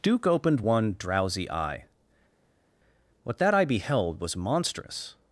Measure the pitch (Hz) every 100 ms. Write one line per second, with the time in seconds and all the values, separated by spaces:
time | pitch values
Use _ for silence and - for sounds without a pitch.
0 | 196 233 185 170 160 143 107 113 110 95
1 | 90 95 95 95 90 82 78 73 - _
2 | _ _ _ _ _ _ _ _ _ _
3 | _ _ - 117 190 202 165 110 - 135
4 | 87 80 85 92 92 160 175 - - -
5 | - - _